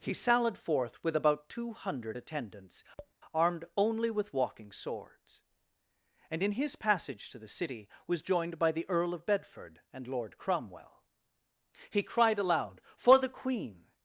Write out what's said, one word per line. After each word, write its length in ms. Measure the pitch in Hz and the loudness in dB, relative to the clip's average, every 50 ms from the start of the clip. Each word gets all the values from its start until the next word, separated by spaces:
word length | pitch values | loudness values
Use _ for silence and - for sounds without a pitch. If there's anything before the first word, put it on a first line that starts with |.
He 140 | - - 185 | -4 0 2
sallied 420 | - - 240 240 247 240 233 - | 2 4 4 4 4 2 0 -2
forth 440 | - - - 156 135 123 117 - - - | -4 -2 0 0 0 0 -2 -6 -4 -4
with 120 | - 143 | 0 0
about 320 | 151 - 151 151 147 _ | 4 4 4 2 2 _
two 260 | _ - 233 233 240 214 | _ -8 -8 -8 -8 -10
hundred 440 | - - 208 156 127 113 110 107 | -8 -6 -6 -6 -4 -6 -6 -8
attendants, 720 | 123 120 - 160 147 123 101 101 101 95 92 - - - - - - - _ _ _ - - | -8 -10 -6 -6 -6 -6 -6 -12 -16 -14 -10 -10 -10 -10 -12 -16 -16 -18 _ _ _ -20 -4
armed 320 | - 160 165 175 175 165 165 - _ - | 0 2 2 2 2 -2 -10 -4 _ 2
only 320 | 202 226 226 220 233 233 | 2 2 2 0 0 0
with 240 | 220 208 202 - - | 0 -2 -4 -2 0
walking 380 | 131 127 107 - - 110 104 | 0 0 0 -2 -14 -14 -10
swords; 720 | - - - 147 120 107 95 - - _ _ - - - _ _ _ _ _ _ _ _ _ _ _ _ _ _ _ _ _ _ | -8 -6 -4 -4 -6 -6 -8 -14 -20 _ _ -16 -16 -16 _ _ _ _ _ _ _ _ _ _ _ _ _ _ _ _ _ _
and 100 | 160 165 | -4 -2
in 160 | 185 208 202 220 | 0 0 0 0
his 160 | 285 294 - | -2 -2 -2
passage 560 | - - 214 202 165 - - 120 104 - - | -2 2 2 2 2 0 -6 -6 -8 -10 -12
to 80 | - 117 | -12 -10
the 100 | 107 104 | -8 -6
city 400 | - - - - 127 113 104 _ - - _ - | -2 -2 -2 -2 -4 -10 -10 _ -20 -18 _ -2
was 180 | 175 156 - | -2 -2 0
joined 320 | - 185 175 165 170 170 151 | 0 0 0 0 -2 -2 2
by 140 | 165 160 | 2 2
the 180 | 156 160 165 - | 2 0 -2 0
earl 240 | 185 170 175 175 175 | 0 0 2 0 -4
of 100 | 160 - | -4 0
Bedford 580 | - 208 190 147 - - - 90 85 80 - _ _ | 0 0 0 0 -8 -16 -14 -14 -14 -16 -20 _ _
and 160 | - 131 127 120 | -12 -12 -8 -4
Lord 280 | 131 123 113 104 - | -4 -4 -4 -6 -10
Cromwell 680 | _ - - 180 160 123 98 90 85 - - _ _ _ _ _ _ _ _ _ _ _ _ _ _ _ _ _ - - - | _ -2 0 0 0 -2 -8 -14 -16 -18 -20 _ _ _ _ _ _ _ _ _ _ _ _ _ _ _ _ _ -20 -20 -2
He 120 | - 208 | -2 -2
cried 380 | 202 - - 233 233 226 214 202 | -2 0 2 4 4 4 4 2
aloud, 420 | 196 180 170 147 117 101 - - _ - - | 2 2 2 0 0 -4 -10 -18 _ -20 -20
"For 240 | - - 240 262 262 | 2 8 8 8 8
the 80 | 262 254 | 8 -2
queen! 580 | - - - 254 262 220 156 113 95 87 - _ _ _ | -6 -6 -4 -4 -4 -2 -4 -8 -10 -16 -20 _ _ _